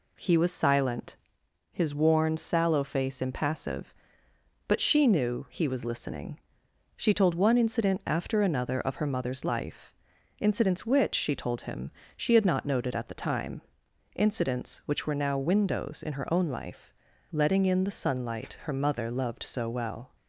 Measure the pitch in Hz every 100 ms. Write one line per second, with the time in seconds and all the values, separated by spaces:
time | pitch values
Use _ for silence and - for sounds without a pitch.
0 | _ _ - 170 175 - 151 139 135 120
1 | - - _ _ _ _ _ - 160 147
2 | 156 156 160 160 - 165 165 151 139 139
3 | 135 - 131 131 147 156 - 67 - _
4 | _ _ _ _ _ _ - 208 - 294
5 | 285 175 120 123 - - 147 123 120 120
6 | - - - 147 _ _ _ _ _ -
7 | - 202 185 165 208 240 226 - 196 190
8 | - 156 - 214 202 135 123 127 - -
9 | 147 127 123 131 - 117 82 - - _
10 | _ _ _ _ 208 208 190 180 220 277
11 | 214 - - 139 123 120 - 120 131 -
12 | - - - 226 196 135 139 131 120 113
13 | - - 160 123 127 143 _ _ _ _
14 | _ - 208 - 165 127 - - - 147
15 | - 143 143 139 139 202 196 113 62 -
16 | 156 139 - 175 170 120 67 - - _
17 | _ _ _ 151 151 190 190 185 190 -
18 | 156 127 120 113 - - - 135 143 139
19 | 117 120 123 117 - - 117 120 117 98
20 | 127 _